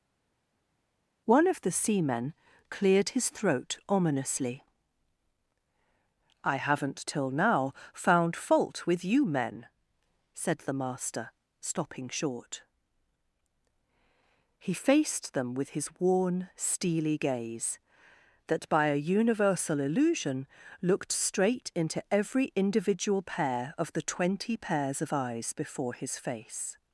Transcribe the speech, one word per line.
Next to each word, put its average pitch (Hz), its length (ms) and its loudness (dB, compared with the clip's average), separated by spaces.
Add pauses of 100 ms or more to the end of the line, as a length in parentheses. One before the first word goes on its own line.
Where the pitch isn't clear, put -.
(1300)
One 285 200 8
of 370 160 2
the 185 80 0
seamen 151 640 0 (340)
cleared 196 420 4
his - 200 -2
throat - 480 0 (100)
ominously. 139 720 0 (1800)
"I 143 120 0
haven't 143 500 -2
till 135 240 -2
now 170 420 2 (220)
found 175 400 4
fault - 540 0
with 175 160 0
you 247 200 2
men," 117 440 -2 (680)
said - 320 -2
the 139 60 -2
master, 127 580 -6 (300)
stopping - 480 -8
short. - 560 -8 (1900)
He - 140 -6
faced - 640 0
them 123 180 -2
with 135 180 -4
his 151 200 -6 (100)
worn, 185 560 2
steely 160 600 0
gaze, 117 600 -4 (680)
that 160 240 -2
by 151 160 4
a 147 180 2
universal 196 720 2
illusion 147 680 0 (340)
looked 180 320 0
straight - 640 0
into 165 360 -2
every 208 460 0
individual 196 640 2
pair 127 560 -2
of - 160 -4
the 160 100 -2
twenty 190 540 -2
pairs 143 460 -2
of 151 100 -4
eyes 123 400 -4
before 143 400 -6
his - 240 -8
face. - 640 -10 (160)